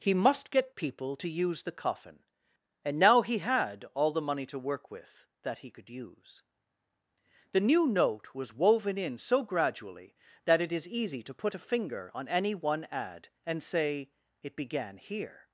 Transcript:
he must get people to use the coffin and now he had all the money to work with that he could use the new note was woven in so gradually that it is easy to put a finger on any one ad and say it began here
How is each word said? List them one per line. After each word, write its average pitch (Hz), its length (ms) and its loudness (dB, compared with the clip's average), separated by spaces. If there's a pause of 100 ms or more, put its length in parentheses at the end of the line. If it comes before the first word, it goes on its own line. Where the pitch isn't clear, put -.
he 196 140 4
must 220 340 4
get 262 240 0
people 135 440 -4
to 175 120 -4
use 170 320 -2
the - 100 -6
coffin - 520 -6 (600)
and 147 140 -2
now 214 240 8
he 214 160 -4
had 160 560 -2
all 147 160 2
the 156 100 0
money 143 280 -2
to 143 100 -8
work 131 320 -4
with - 380 -16 (160)
that - 160 -6
he 131 100 -14
could 110 220 -18
use 120 520 -14 (1080)
the 190 80 4
new 302 260 4
note 156 480 2
was 131 200 -6
woven 196 420 4
in 156 220 -4
so 262 240 2
gradually 110 720 -4 (320)
that 165 160 6
it 165 100 -2
is 170 160 -4
easy 185 360 -4
to 135 100 -10
put 208 200 -2
a - 40 -10
finger 127 560 -4
on 127 140 -8
any 190 260 0
one 156 320 -2
ad 98 420 -8 (160)
and 165 180 -4
say 147 480 -2 (320)
it 143 140 -10
began 123 400 -6
here 185 580 -10